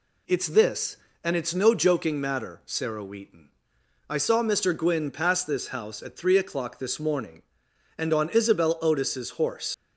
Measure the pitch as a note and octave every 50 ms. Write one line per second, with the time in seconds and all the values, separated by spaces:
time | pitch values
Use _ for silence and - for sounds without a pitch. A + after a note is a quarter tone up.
0 | _ _ _ _ _ - F3+ F3 - D#3 D3+ G#3 G#3 C#3 - - - - - _
1 | _ _ _ _ - E3+ F3 E3+ D#3 - D#3+ F#3 G3 A3+ A#3+ E3 - F3+ F3+ E3
2 | - D#3+ D3+ C#3+ C#3 C#3 C#3 C3 A2+ F#2 E2+ - _ - - - C3+ A#2 A2 G#2+
3 | G2+ G2 G2+ G2+ G2 _ - F2 D2+ C#2+ _ _ _ _ _ _ _ _ _ _
4 | _ _ D3 D3 - - A3+ A#3 A#3 A3 G#3 - - F#3 E3 - D#3+ F3 E3+ D#3+
5 | D3+ C#3+ - - D#3+ F3+ F#3 E3 - - D3 B2 - - - B2 G#2+ G#2+ A2+ -
6 | - B2+ - - - F#3 F#3 F#3+ F#3+ F#3+ - C#3 B2 B2 - - C3+ A#2+ - -
7 | D3+ D#3 D3+ C#3 A2+ E2+ E2 - _ _ _ _ _ _ _ _ _ _ _ -
8 | D#3+ D#3+ D#3 D3+ D3+ D#3 - A3+ G#3+ A3 G#3 E3 E3 D#3+ E3+ E3 E3+ D#3+ D#3 C#3
9 | C3+ - - C3 A#2 - - - D#3 B2 - - - - - _ _ _ _